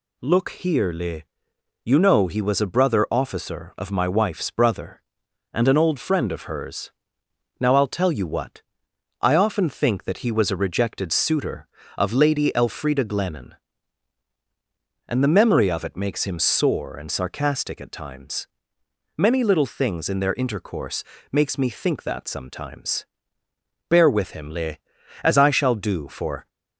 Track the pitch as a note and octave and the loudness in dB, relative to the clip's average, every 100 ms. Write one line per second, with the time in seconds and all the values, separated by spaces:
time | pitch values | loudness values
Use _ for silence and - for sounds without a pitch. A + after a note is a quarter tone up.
0 | _ _ B2+ F#3 - - F3+ D3 F#2+ E2 | _ _ 0 2 0 -6 0 0 0 -2
1 | F2 D#2+ - _ _ _ _ _ - C#3+ | -4 -6 -12 _ _ _ _ _ 2 4
2 | G3 C3 F#2 G2 G2+ G2+ G2+ G#2 C3 A2 | 6 4 4 0 -2 0 0 2 2 2
3 | - A#2+ C3+ F2+ - E2 E2+ - F#2+ G2 | 2 0 -2 -6 -6 -10 -12 -10 -4 -2
4 | F2+ G2+ G2+ D#2+ - - A#2+ G2+ D#2+ - | 0 2 0 -2 -6 2 2 0 -10 -16
5 | _ _ _ _ _ - B2 C#3+ E3 D3 | _ _ _ _ _ 0 2 4 2 0
6 | - F#3+ A2 E2 - D2+ C#2 - - _ | -2 0 0 -6 -6 -8 -6 -10 -12 _
7 | _ _ _ _ _ _ B2+ C#3 C#3 - | _ _ _ _ _ _ 2 2 2 0
8 | F3+ C3 F2 D#2+ C#2+ - _ _ _ _ | -2 0 -2 -4 -6 -14 _ _ _ _
9 | _ _ B2 D#3 G#3 - E3+ - C3+ G2 | _ _ 2 4 2 2 -2 2 0 0
10 | - F#2 B2 A2 G#2 F2+ F#2+ - A#2 - | -4 -4 -2 0 0 0 0 0 -2 -2
11 | F2+ - - D#3 F#2+ C#2 - _ - - | -2 2 2 0 -2 -10 -16 _ -18 -2
12 | G2+ A#2+ D3+ D3+ D3 - A#2+ - D3+ C#3 | 0 4 4 4 0 2 0 0 -2 0
13 | A2 G2+ F#2 D2+ B1 - _ _ _ _ | 0 -2 -2 -6 -14 -20 _ _ _ _
14 | _ _ _ _ _ _ _ _ _ _ | _ _ _ _ _ _ _ _ _ _
15 | _ B2+ C#3 F3+ A#3 D#3 G2 E2 D2+ E2 | _ 0 4 4 6 6 4 2 -4 -4
16 | G2+ - G2+ F2 - - C#3+ F2+ C#2 C#2 | -4 -4 -4 0 2 2 2 0 -6 -10
17 | D2+ - F2+ - D3 C#3 - D#2 - - | -6 -4 -4 -2 -2 -2 -6 -8 -12 -12
18 | D2+ C2 C2+ - - _ _ _ _ _ | -12 -12 -8 -10 -10 _ _ _ _ _
19 | _ - G3 C4 A3+ F3 C#3 - B2+ F2 | _ -2 0 2 2 2 2 0 -2 -2
20 | D#2 G2 F#2+ - B2+ G2 - E2 C2 - | -4 -2 -2 -2 -4 -6 -8 -8 -6 -6
21 | - - _ C#3 D3 - B2+ - F#3 D#3 | -8 -20 _ 0 0 0 -2 -2 -4 -4
22 | - B1+ - - C2 - C#2+ C#2+ - - | -6 -6 -8 -10 -10 -10 -10 -10 -6 -6
23 | - _ _ _ _ _ _ _ _ F3 | -8 _ _ _ _ _ _ _ _ 4
24 | D#3+ G#2 F#2 D#2+ D2 D#2+ D#2+ D2+ _ _ | 6 4 -2 -8 -8 -4 -6 -6 _ _
25 | _ - C3 C3 C#3+ C3+ C3+ A2+ G#2 F2+ | _ -4 0 4 4 2 0 0 -2 -2
26 | C#2+ - E2 C#2 _ _ _ | -4 -6 -6 -6 _ _ _